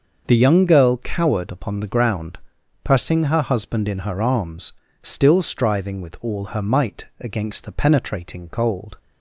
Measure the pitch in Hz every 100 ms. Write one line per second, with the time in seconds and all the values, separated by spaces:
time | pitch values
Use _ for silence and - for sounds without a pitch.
0 | _ _ - 120 127 175 180 151 127 123
1 | - - 170 101 90 87 - 101 101 117
2 | 120 92 80 - - _ _ _ - 135
3 | - 165 151 160 131 123 - 110 104 95
4 | 95 92 117 127 85 80 - - _ _
5 | - - 139 180 180 - 117 104 95 98
6 | 85 - 117 104 98 110 101 131 120 -
7 | - _ 104 107 107 - - - 185 147
8 | - 92 87 90 87 - 117 92 101 -
9 | _ _